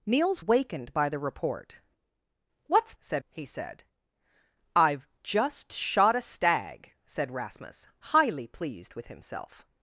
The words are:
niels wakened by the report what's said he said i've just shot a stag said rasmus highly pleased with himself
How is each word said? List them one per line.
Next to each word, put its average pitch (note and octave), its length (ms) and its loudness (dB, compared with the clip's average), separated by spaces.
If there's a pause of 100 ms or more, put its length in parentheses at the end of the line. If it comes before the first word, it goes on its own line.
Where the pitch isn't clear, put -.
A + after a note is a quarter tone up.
niels D#4 380 0
wakened F3+ 540 0
by D3 160 2
the C#3+ 100 -4
report C#3 600 -6 (840)
what's G#4 320 2
said - 320 -4
he D#3 140 -10
said G2 400 -10 (880)
i've D3 320 4 (160)
just - 520 0
shot G#3+ 420 4
a B3 60 0
stag A2+ 720 0 (100)
said - 260 -6
rasmus - 580 -10 (260)
highly G3+ 340 2
pleased A2+ 460 -8
with - 140 -12
himself - 580 -12 (160)